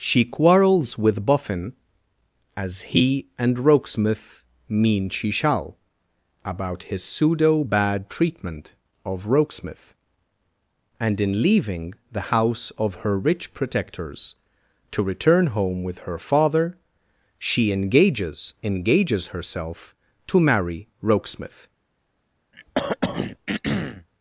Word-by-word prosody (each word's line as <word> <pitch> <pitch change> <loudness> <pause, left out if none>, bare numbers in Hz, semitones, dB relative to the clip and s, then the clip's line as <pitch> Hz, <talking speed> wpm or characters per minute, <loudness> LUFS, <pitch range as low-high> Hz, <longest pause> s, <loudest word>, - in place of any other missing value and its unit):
She 120 -3 +4
quarrels 175 0 +5
with 110 -1 +1
Boffin, 105 -11 0 0.8
as 95 -1 -3
he 135 +7 +1
and 125 0 +1
Rokesmith 115 -6 +1 0.3
mean 105 -3 +1
she 105 - -3
shall, 105 - 0 0.7
about 95 -1 -7
his 95 -3 -2
pseudo 155 -1 +4
bad 100 -5 0
treatment 100 - -4 0.3
of 95 +2 -7
Rokesmith, 150 +5 -1 1.1
and 105 -2 -1
in 100 +2 0
leaving 95 - +1 0.2
the 100 -2 -6
house 115 +1 +1
of 105 -5 -3
her 100 -2 0
rich - - -1
protectors, - - -5 0.6
to 105 - 0
return 160 - +3
home 95 -7 -2
with 90 -1 -7
her 85 -2 -5
father, 160 - +1 0.6
she 110 -4 +1
engages 95 - +2
engages 105 - +1
herself 80 +1 -5 0.3
to 185 - +4
marry 105 - +1 0.2
Rokesmith. 105 -3 -1
105 Hz, 100 wpm, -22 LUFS, 95-145 Hz, 1.1 s, quarrels